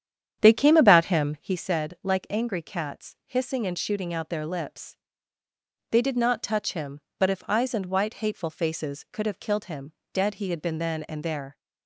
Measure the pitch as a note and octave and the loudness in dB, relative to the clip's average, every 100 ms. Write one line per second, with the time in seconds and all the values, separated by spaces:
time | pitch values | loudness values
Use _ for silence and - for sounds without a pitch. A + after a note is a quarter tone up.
0 | _ _ _ _ G#3+ A3 C#4+ D#4+ A3 E3+ | _ _ _ _ 6 8 6 8 8 8
1 | - E3 D3 D3+ - F#3 - E3 D#3 - | 6 0 0 -4 -4 -6 -2 -2 -4 -6
2 | F#3 F#3+ - G#3+ A#3+ F3+ - F#3 D3+ C#3+ | -2 -2 -2 -4 -2 -4 -6 -6 -6 -8
3 | - _ _ B3 B3+ C4 G3+ F3+ - G3+ | -18 _ _ -4 -2 -2 -2 -4 -4 -4
4 | F3 E3+ D#3+ D#3+ D#3 F3+ D3 - - _ | -2 -4 -4 -4 -4 -4 -6 -10 -20 _
5 | _ _ _ _ _ _ _ _ _ A#3 | _ _ _ _ _ _ _ _ _ 0
6 | B3+ B3 A#3 A#3+ - G#3+ - F3+ C#3+ C#3+ | 2 0 0 -2 -2 -4 -4 -6 -8 -10
7 | _ _ F#3+ F#3+ - G#3+ B3+ G#3+ F3+ F#3 | _ _ -2 -2 -2 -2 0 -4 -2 -2
8 | A3 - G#3+ - E3 - D#3+ D#3+ D3 C#3+ | -2 -2 -4 -2 -8 -2 -4 -2 -6 -8
9 | - - G#3+ G3 - G#3 - D3 C#3 _ | -10 -4 -4 -4 -2 -2 -2 -10 -10 _
10 | _ F#3 G3+ G3+ G3 E3 E3+ D#3+ E3 D#3+ | _ -2 -2 -2 -4 -2 -2 -2 -4 -4
11 | - D3+ D#3+ D3+ C#3 - _ _ | -6 -6 -4 -6 -8 -16 _ _